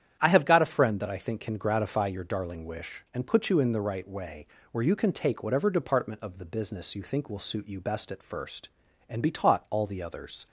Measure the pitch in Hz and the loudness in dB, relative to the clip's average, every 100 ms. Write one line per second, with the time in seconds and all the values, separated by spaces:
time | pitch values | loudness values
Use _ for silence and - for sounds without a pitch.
0 | _ _ 160 180 139 165 156 - 123 101 | _ _ 6 6 8 6 6 4 4 4
1 | 98 98 - 110 - 107 107 110 107 113 | -4 -4 -4 -4 -4 -2 2 2 2 0
2 | 101 92 87 98 87 82 82 82 - - | 0 -2 -4 -4 -4 -6 -8 -8 -10 -14
3 | _ 123 127 226 - 180 123 110 101 95 | _ -8 2 2 4 2 4 0 -2 -4
4 | 92 98 87 78 - - _ 117 120 131 | -8 -10 -8 -12 -16 -20 _ 0 2 2
5 | 208 - 147 113 107 131 202 175 - 131 | 0 0 -2 -2 0 0 2 0 2 0
6 | - 107 101 92 85 110 104 95 - 101 | 0 -8 -10 -10 -6 -4 -4 -4 -6 -6
7 | 92 139 143 101 - 110 104 98 98 107 | -4 -4 -4 -6 -4 -4 -6 -6 -4 -4
8 | - 95 - 82 - - - _ _ _ | -4 -10 -10 -10 -8 -12 -16 _ _ _
9 | _ 117 147 - 185 98 _ 107 104 95 | _ -2 -2 4 4 4 _ -2 -2 -4
10 | 85 71 71 - - | -8 -10 -10 -12 -14